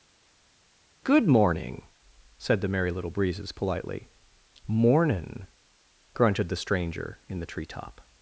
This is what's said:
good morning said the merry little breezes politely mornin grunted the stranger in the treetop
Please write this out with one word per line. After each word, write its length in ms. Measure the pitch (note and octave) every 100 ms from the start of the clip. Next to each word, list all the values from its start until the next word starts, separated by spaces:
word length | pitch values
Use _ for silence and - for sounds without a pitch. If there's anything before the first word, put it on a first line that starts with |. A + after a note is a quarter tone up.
| _ _ _ _ _ _ _ _ _ _
good 240 | - D4+ G#3+
morning 600 | A#2+ G2 E2 B1 - - _ _ - _ _
said 240 | - G#2+
the 60 | F#2+
merry 220 | F#2+ F2+
little 200 | F2+ F2
breezes 420 | F2 F#2+ F2+ E2+
politely 560 | - F#2+ E2 - - - _ _ _ _ - -
mornin 800 | A2 A#2 C#3+ E3 F#2+ - - F#2 _ _ _ _ _ _
grunted 340 | - A#2 G2 F2+
the 60 |
stranger 640 | F#2 - F#2 E2+ E2+ - - -
in 120 | F#2
the 60 | E2
treetop 640 | - D#2 - G1+ - _ _